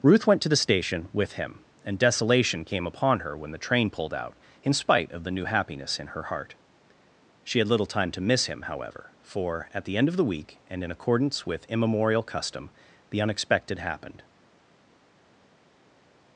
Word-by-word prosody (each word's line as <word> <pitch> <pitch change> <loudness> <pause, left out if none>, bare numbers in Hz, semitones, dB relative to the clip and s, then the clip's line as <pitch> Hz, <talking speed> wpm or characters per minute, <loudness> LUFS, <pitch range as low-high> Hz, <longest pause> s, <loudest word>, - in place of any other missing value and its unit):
Ruth 180 +11 +9
went 205 -2 +6
to 165 - +1
the 150 - +5
station 95 - +2
with 100 -1 -1
him, - - -7 0.3
and 100 -2 -5
desolation 115 -6 +4
came 90 -3 -3
upon 85 - +2
her 75 - -7
when 75 0 -11
the 80 - -11
train 120 -5 +2
pulled 80 -1 -5
out, - - -7 0.3
in 140 - +3
spite 140 - +3
of 85 0 -11
the 90 - -6
new 95 -1 -3
happiness 70 -5 -1
in - - -10
her - - -9
heart. - - -7 0.9
She 125 - +1
had 110 - +3
little 110 -2 +3
time 95 -3 -1
to 95 - -6
miss 125 +6 +4
him, - - -9
however, - - -9
for, 85 -4 -5
at - - -5
the 95 - -3
end 140 - +5
of 170 +4 -2
the 190 - +4
week, 80 -5 -5
and 90 -1 -8
in 85 - -6
accordance 125 - 0
with - - -5
immemorial 115 0 +2
custom, - - -6 0.4
the 105 - -1
Unexpected 105 -1 0
happened. - - -8
105 Hz, 185 wpm, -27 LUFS, 90-120 Hz, 0.9 s, Ruth